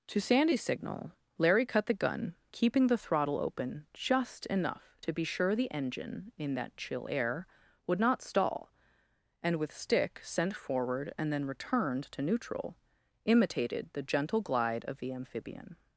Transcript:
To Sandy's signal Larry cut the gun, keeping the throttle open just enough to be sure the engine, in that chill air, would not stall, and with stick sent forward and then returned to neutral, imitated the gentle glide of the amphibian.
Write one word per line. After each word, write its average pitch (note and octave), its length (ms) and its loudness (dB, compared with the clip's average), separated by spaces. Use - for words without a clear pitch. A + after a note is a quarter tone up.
To - 120 0
Sandy's C4+ 440 4
signal - 500 -4
Larry F#3 280 6
cut G#3+ 200 2
the A#3+ 80 0
gun, - 420 -2
keeping B3+ 360 2
the A#3+ 100 4
throttle D3 420 0
open C#3 540 -4
just - 540 -2
enough - 540 -2
to D#3+ 120 -2
be E3 100 -2
sure F#3 320 0
the B3 160 0
engine, B2 680 -6
in C#3+ 180 -2
that - 220 -6
chill B2 320 -6
air, C#3 360 -2
would F3+ 140 2
not A#3+ 220 4
stall, - 500 0
and E3+ 140 2
with D3+ 180 -2
stick - 480 0
sent F#3 320 -2
forward B2+ 640 -2
and D3+ 140 0
then C#3+ 140 -2
returned C#3 680 0
to - 100 -6
neutral, - 540 -2
imitated F#3 680 4
the C#3+ 100 -4
gentle D3 380 0
glide A#2 460 0
of C3+ 140 -6
the B2+ 140 -4
amphibian. - 640 -10